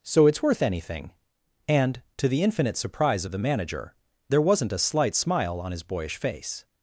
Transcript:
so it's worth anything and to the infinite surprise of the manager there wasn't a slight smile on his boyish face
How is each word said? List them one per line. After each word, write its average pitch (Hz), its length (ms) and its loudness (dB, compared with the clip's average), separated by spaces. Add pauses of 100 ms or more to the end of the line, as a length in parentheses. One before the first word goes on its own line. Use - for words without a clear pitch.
so 156 240 6
it's 151 140 2
worth 302 200 2
anything 85 520 -4 (540)
and 131 340 0 (160)
to 139 100 0
the 135 160 2
infinite 190 340 0
surprise 110 480 0
of 92 80 -6
the 95 80 -4
manager 98 560 -4 (340)
there 143 120 4
wasn't 151 320 2
a 92 60 -4
slight 147 360 0
smile 107 440 -2
on 90 120 -8
his 87 120 -6
boyish 82 340 -6
face - 480 -8 (180)